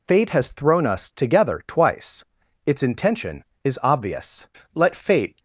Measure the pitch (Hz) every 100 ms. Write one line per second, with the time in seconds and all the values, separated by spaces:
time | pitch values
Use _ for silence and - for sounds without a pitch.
0 | - 185 220 156 123 - 143 170 139 95
1 | - - 127 180 165 78 - - 156 -
2 | - - _ _ _ _ - 139 127 117
3 | 196 233 92 71 _ _ 139 127 127 143
4 | 101 71 - - - _ _ 156 175 -
5 | - 175 92 _